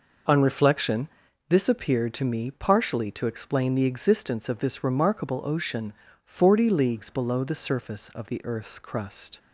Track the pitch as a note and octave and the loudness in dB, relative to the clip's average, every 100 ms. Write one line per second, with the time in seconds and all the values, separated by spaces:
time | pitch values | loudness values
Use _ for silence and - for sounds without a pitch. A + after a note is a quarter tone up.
0 | _ _ - C#3+ C#3 - C#3 D3+ - A2 | _ _ 2 4 4 4 4 4 -2 -2
1 | C#3+ _ _ _ _ F#3 - A#3+ - B2 | -4 _ _ _ _ 2 2 -2 0 0
2 | A#2 - C3 A#2 A#2+ - - G3+ - A#2+ | 0 -2 -2 -2 -4 -6 2 2 2 -4
3 | G#2+ - A#2+ - - C#3 C3 C3 C3 B2+ | -4 -4 -6 -6 -4 0 0 2 0 0
4 | - A3 - A2+ - A#2 C3+ - C3+ B2+ | 2 2 0 -6 -4 -2 -4 -2 -2 2
5 | E3+ - D3 C3 C#3 D#3+ - A#2 G#2+ - | 0 0 -6 -6 -4 -4 -4 -6 -8 -12
6 | - _ _ - F3+ G#3 A#3 F3 B2+ A2+ | -20 _ _ 4 6 6 4 2 2 0
7 | - C3+ A#2+ B2+ C3 D#3 - C3 - G#2 | -6 -4 -2 -2 -2 -6 -4 -4 -4 -12
8 | - - G#2+ A2 - A2+ G2+ - - A#2+ | -12 -14 -8 -8 -6 -6 -8 -16 -8 -8
9 | G2 - - - _ | -8 -12 -16 -16 _